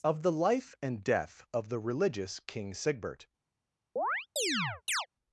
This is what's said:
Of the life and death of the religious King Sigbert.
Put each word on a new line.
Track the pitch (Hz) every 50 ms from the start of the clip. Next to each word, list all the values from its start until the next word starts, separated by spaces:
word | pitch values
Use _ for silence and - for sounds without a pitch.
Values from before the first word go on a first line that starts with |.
| -
Of | 151 156 156 156
the | 180
life | 165 156 170 196 240 262 - - - _
and | - 131 123 107 98
death | 127 117 95 78 - - - - _ -
of | 117 110 107
the | 123
religious | 117 107 117 123 143 196 196 123 101 95 95 - -
King | _ - - 120 101 98 95
Sigbert. | - - 151 147 113 95 85 67 - - _ _ _ _ _ _ _ _ _ _ _ _ _ _ 539 - - - - - _ _ - 466 359 277 220 170 131 104 - _ - 403 - - _ _ _ _ _